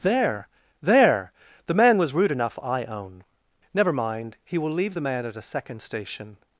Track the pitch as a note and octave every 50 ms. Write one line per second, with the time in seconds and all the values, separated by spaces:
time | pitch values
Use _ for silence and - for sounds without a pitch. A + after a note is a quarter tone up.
0 | - F#3 A#3 C4 B3 D3+ A2 G#2 G2+ _ _ _ _ _ _ _ - D#3+ A3+ C#4
1 | B3+ F3 A#2+ G2 F#2 - _ _ - - - _ _ - E3 G3 A#3 B3 A3+ G3
2 | F3 C#3 C3+ D#3+ G3+ F#3+ D3 B2 A#2 A2+ - - - B2+ B2+ B2+ A#2 A2 A2 G#2
3 | G2 F#2+ F#2 F#2 - _ _ _ _ _ _ _ _ _ - F#3+ G#3 F#3 D3 C3
4 | A2+ A2+ A2 A2+ A2+ A2+ - _ _ _ F3+ E3 D3+ D#3 D#3 E3+ G3 G#3 F#3 F3
5 | D3 C#3 B2+ B2 A#2+ A#2 G#2 A2 - - - C#3+ - - B2 A2 - - - A2
6 | G2+ - - - A2 G#2+ G#2 _ _ _ _